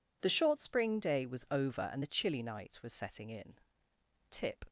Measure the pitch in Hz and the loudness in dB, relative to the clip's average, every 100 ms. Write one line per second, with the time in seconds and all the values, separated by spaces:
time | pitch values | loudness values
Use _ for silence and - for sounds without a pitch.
0 | _ _ 190 - 320 302 - 247 226 220 | _ _ 4 6 6 4 2 2 2 2
1 | 180 143 127 127 - 143 135 - - 139 | 2 2 0 -4 0 0 0 0 -4 -2
2 | 143 - 208 139 117 107 92 - 120 - | -2 0 0 -2 -4 -8 -10 -12 -4 -2
3 | 101 - 107 110 - - _ _ _ _ | -2 -8 -8 -10 -12 -20 _ _ _ _
4 | _ _ _ - - - - | _ _ _ -4 -4 -4 -12